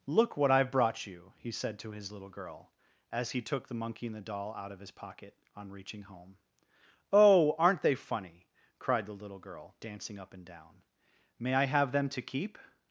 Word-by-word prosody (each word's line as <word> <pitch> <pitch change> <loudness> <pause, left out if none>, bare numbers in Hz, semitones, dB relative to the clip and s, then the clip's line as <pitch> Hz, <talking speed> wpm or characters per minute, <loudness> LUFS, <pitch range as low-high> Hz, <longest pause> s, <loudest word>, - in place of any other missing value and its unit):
"Look 225 +11 +3
what 140 -2 +3
I've 135 -1 +5
brought 120 -4 +1
you," 95 0 -16
he 120 - -9
said 110 -1 -5
to 110 0 -10
his 105 -1 -10
little 100 -2 -13
girl, 95 - -13 0.4
as 120 0 -3
he 125 - -2
took 135 +3 -5
the - - -11
Monkey 115 0 -6
and 110 - -8
the 110 - -11
Doll 100 0 -7
out 100 0 -9
of 100 - -14
his 100 - -14
pocket - - -15 0.2
on 105 -1 -13
reaching 100 +1 -12
home. 95 -1 -20 0.8
"Oh, 195 -7 +8
aren't 175 -1 +5
they 140 - +4
funny!" 90 -7 -8 0.3
cried 120 -5 0
the 105 - -11
little 100 -1 -13
girl, - - -15
dancing 105 -1 -10
up 95 -1 -15
and 95 -1 -16
down. 85 -2 -20 0.6
"May 125 +2 -2
I 135 +1 +4
have 140 -1 +2
them 140 0 +1
to 135 -1 -5
keep?" 175 - -6
110 Hz, 205 wpm, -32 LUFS, 100-135 Hz, 0.8 s, Oh